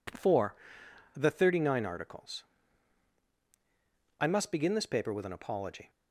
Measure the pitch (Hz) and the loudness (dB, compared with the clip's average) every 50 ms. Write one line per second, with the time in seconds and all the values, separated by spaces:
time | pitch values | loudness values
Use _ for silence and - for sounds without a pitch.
0 | _ - - - - 196 170 127 104 101 - - - - - - - - - - | _ -14 -14 0 4 4 6 6 4 0 -4 -12 -20 -20 -20 -20 -20 -20 -20 -20
1 | - _ _ 147 135 156 - - 185 185 175 170 151 143 135 123 107 92 87 82 | -20 _ _ 0 0 0 2 4 4 4 4 4 2 2 2 2 0 -2 -4 -8
2 | 82 _ - - - - - - - _ _ _ _ _ _ _ _ _ _ _ | -10 _ -12 -18 -14 -14 -16 -16 -16 _ _ _ _ _ _ _ _ _ _ _
3 | _ _ _ _ _ _ _ _ _ _ _ _ _ _ _ _ _ _ _ _ | _ _ _ _ _ _ _ _ _ _ _ _ _ _ _ _ _ _ _ _
4 | _ _ _ _ 151 151 180 208 196 - - 156 143 175 214 220 208 - - 117 | _ _ _ _ 0 0 0 0 -2 -2 -2 -2 0 0 0 -2 -2 -2 -2 -2
5 | - 113 104 104 98 95 90 82 - - 110 101 98 90 - - - _ _ _ | -2 -2 -6 -6 -6 -8 -10 -10 -8 -6 -6 -6 -6 -8 -10 -12 -20 _ _ _
6 | _ _ | _ _